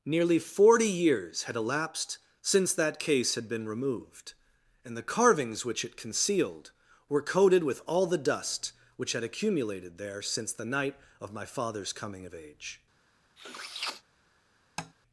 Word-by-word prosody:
Nearly 165 +3 +3
forty 215 +8 +6
years 175 -4 +1
had 125 - -8
elapsed 150 +8 -2 0.2
since 190 -3 +4
that 155 -3 0
case 140 -8 +2
had 115 -1 -7
been 110 -1 -6
removed, 125 +4 -6 0.5
and 115 -1 -12
the 115 - -8
carvings 150 - +3
which 115 -3 -3
it 120 - -15
concealed 110 - -1 0.4
were 145 0 +1
coated 185 +3 +5
with - - -3
all 185 +4 +2
the 180 0 +1
dust - - -2 0.3
which - - -3
had - - -3
accumulated 110 - -3
there 100 0 -9
since 110 +1 -2
the - - -11
night 140 +3 -2 0.2
of 100 - -13
my 105 -2 -9
father's 110 -5 -5
coming 100 -4 -11
of 90 - -16
age. 75 -2 -13
135 Hz, 145 wpm, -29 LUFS, 110-170 Hz, 0.5 s, forty